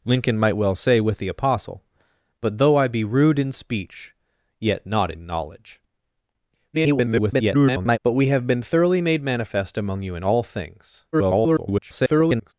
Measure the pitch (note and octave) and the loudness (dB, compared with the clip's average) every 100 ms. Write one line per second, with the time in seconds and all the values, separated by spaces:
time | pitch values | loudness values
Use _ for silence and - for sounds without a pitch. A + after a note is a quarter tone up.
0 | A2 B2+ B2 A2 G#2+ G2+ G2+ F#2+ - A#2+ | 0 0 0 2 2 2 0 0 2 2
1 | G#2+ G#2 F#2+ - C3+ A#2+ - F2+ _ _ | 2 -2 -8 -4 -2 -2 -6 -18 _ _
2 | _ _ _ _ A2+ G#2+ C#3+ C#3+ C3 A#2 | _ _ _ _ -6 2 4 4 2 -2
3 | G#2+ B2+ D3+ C#3+ C3+ - - A2+ E2+ - | 0 2 4 2 -2 -8 -8 -6 -6 -16
4 | - _ _ _ _ _ G#2+ G2 - G#2+ | -20 _ _ _ _ _ -2 -2 -2 -2
5 | F2+ D#2+ E2+ E2 D2+ - - - _ _ | -2 -4 -8 -6 -6 -14 -20 -20 _ _
6 | _ _ _ _ _ _ _ D#3 D#3 C#3 | _ _ _ _ _ _ _ -2 0 0
7 | B2 A2+ G#2 C3 G#2+ C#3+ C#3 B2+ F#2 A#2 | 0 0 0 0 2 2 2 2 0 0
8 | B2 B2 C3+ C#3 B2 B2 A#2 E3 F3 F3+ | 0 0 2 0 0 -2 0 0 2 2
9 | E3+ D#3+ C#3 A#2+ A2 G2+ F#2+ - G2+ G2 | 0 -2 -2 -4 -2 -4 -4 -6 -4 -4
10 | F#2+ F2 F#2+ A#2 A#2 G#2+ D#2+ G2 - - | -6 -4 0 0 -2 -10 -10 -14 -20 -20
11 | _ D#3 F#2+ G2+ A2+ D#3+ - G2 - - | _ 0 2 2 2 0 0 -4 -4 -4
12 | B2+ D#3 E3 A#2+ _ | 0 2 2 0 _